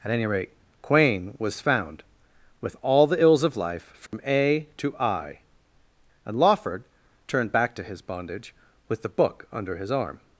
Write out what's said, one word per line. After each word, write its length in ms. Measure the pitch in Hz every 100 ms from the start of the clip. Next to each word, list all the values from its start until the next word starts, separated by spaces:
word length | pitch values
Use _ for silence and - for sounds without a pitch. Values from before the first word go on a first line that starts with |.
At 80 | 104
any 160 | 117 110
rate 260 | 101 - _ _ _
Quain 540 | - 147 147 98 90 113
was 220 | 107 -
found, 440 | 147 123 80 78 - _ _ _ - _
with 140 | 113 -
all 240 | 131 135 147
the 160 | 165
ills 240 | 165 151
of 120 | 151 117
life, 360 | 85 85 -
from 260 | - - -
A 440 | 139 139 143 151 151 -
to 180 | 139 -
I; 440 | 120 92 73 69 _ _ _ _ _ _ _ _
and 140 | - 113
Lawford 460 | 180 208 - 92 - _ _ _ -
turned 220 | 135 113
back 240 | 113 117 -
to 80 |
his 180 | 101 92
bondage 520 | - 90 87 95 - _ _ _ _
with 140 | 113
the 60 | 107
book 380 | - 147 - -
under 240 | 117 95 90
his 120 | 98
arm. 300 | 135 87 - _